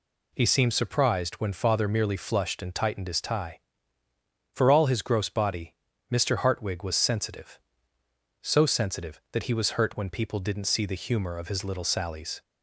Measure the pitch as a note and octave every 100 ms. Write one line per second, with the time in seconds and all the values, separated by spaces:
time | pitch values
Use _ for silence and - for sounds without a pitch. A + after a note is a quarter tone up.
0 | _ _ _ - A#2+ - B2 - A#2 -
1 | C3 F#2+ F2 - G#2+ F#2+ A#2 A2 G#2 A2
2 | G#2+ G2 - G#2+ F2+ - F#2+ - A2 G#2+
3 | F#2 E2+ - A2 E2+ - _ _ _ _
4 | _ _ _ _ _ - B2+ D3 C#3+ A#2
5 | - A2+ - - G#2 F2+ E2 _ _ _
6 | _ A#2+ - A2+ C3 B2+ G2+ F2+ F#2+ -
7 | - A2+ - - - - _ _ _ _
8 | _ _ _ _ - D3 D3+ - G2+ -
9 | E2 - _ A#2 - A2+ G#2+ - A2 -
10 | G2 - A2 G#2 F#2+ G2+ G2 - G2 F#2
11 | - A#2 F#2 E2+ F2 F#2+ G2 F2+ F2 -
12 | E2+ D#2+ D#2 - _ _